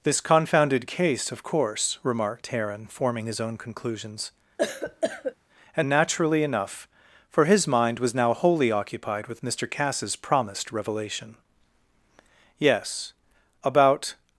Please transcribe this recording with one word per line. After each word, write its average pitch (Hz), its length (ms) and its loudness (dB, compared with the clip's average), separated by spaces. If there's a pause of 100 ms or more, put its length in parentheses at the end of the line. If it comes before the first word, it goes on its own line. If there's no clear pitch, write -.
"This 147 180 0
confounded 151 680 4
case, 160 460 -2
of 117 100 -12
course!" 117 600 -2
remarked 117 440 -2
Heron, 107 400 -6
forming 120 380 -4
his 113 160 -6
own 113 160 -4
conclusions; 110 720 -8 (1500)
and 156 120 0
naturally 156 540 2
enough, 120 460 -4 (420)
for 160 140 4
his 185 240 4
mind 117 320 2
was 123 120 0
now 120 220 2
wholly 156 380 4
occupied 107 560 -4
with 120 160 -12
Mister 120 240 -6
Cass's 131 480 -4
promised 113 560 0
revelation. 107 640 -6 (1200)
"Yes; - 540 0 (500)
about 139 540 4 (240)